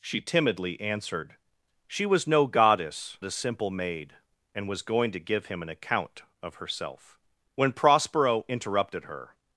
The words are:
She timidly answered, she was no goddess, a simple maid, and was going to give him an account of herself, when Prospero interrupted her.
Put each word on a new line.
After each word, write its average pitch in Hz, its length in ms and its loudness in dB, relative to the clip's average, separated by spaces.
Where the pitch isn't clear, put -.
She - 180 -6
timidly 92 640 0
answered, 104 540 -6
she - 180 -4
was 190 200 2
no 151 220 4
goddess, 107 760 2
a 95 60 -8
simple 110 400 -4
maid, 87 440 -6
and 101 140 -8
was 98 140 -6
going 113 300 0
to 92 60 -8
give 104 280 -4
him 90 140 -8
an 82 80 -10
account - 540 -6
of 87 140 -10
herself, - 640 -12
when 135 160 2
Prospero 143 760 4
interrupted 101 580 -2
her. 67 300 -14